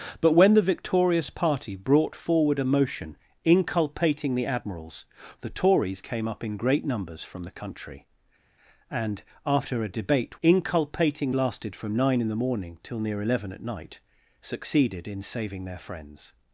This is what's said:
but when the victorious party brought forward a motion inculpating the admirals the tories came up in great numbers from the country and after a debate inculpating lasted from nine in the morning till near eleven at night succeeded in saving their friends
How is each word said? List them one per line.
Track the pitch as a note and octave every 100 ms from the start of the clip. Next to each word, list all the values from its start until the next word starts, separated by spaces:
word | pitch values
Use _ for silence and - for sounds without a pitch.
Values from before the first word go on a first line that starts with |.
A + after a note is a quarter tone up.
| - -
but | D#3+
when | E3 G3
the | G#3+
victorious | F3 F3+ - F3+ F3+ E3+ -
party | - E3+ C#3+ -
brought | F#2+ G2 D3 D#3
forward | - - E3 D3+ C#3+
a |
motion | C3 C#3 C#3 - D#2+ - _ _
inculpating | E3 F#3 F3 F3 D3+ - E3 C#3+ C#3
the | B2
admirals | A#2+ B2 G#2 E2+ D#2+ - - _ - -
the | -
tories | - F#3 F#3 F#2+ F#2+
came | - A#2 A2
up | G#2+
in | A2+ G#2
great | A#2+ D3
numbers | D#3 A#2 F2+ D#2+
from | - F#2
the | E2+
country | - G2+ - - C#2 _ _ _ _ _ _ _ _ _
and | C3+ A2 G#2 _ - -
after | C#3 - A#2+
a | G#2+
debate | A2 G#2 D#3+ - -
inculpating | E3 F#3 - E3+ D3+ - D#3+ C#3+ C#3
lasted | C3 C3 - A2
from | - A2
nine | G#2+ C3+ B2+
in | A2
the |
morning | A2 B2+ A#2 F2 E2+
till | - A#2
near | A2 G#2
eleven | G#2+ A#2+ G2
at | F#2
night | A#2 F#2+ D#2 - _ _ _ _
succeeded | - A#2+ - D3+ B2+ F#2 E2+
in | G2
saving | G2 A#2+ G#2+ F#2+
their | F#2 F2+
friends | - E2+ D2 D2 - _ _